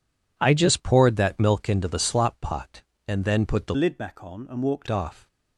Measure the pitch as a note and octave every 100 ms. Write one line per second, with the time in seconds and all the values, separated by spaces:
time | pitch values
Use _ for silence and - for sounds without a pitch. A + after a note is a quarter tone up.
0 | _ _ _ _ B2+ D3+ E3 - - B2+
1 | B2+ G#2 G2 - G#2 G#2 - G2 F2+ E2+
2 | - A#2+ A#2 _ - D2 - - _ _
3 | - G2+ G2 G#2+ G#2 G#2+ - C#3 E3+ D3
4 | G#2 - F#2 F#2 B2+ B2 C3 C#3 - G#2+
5 | D#2+ - _ _ _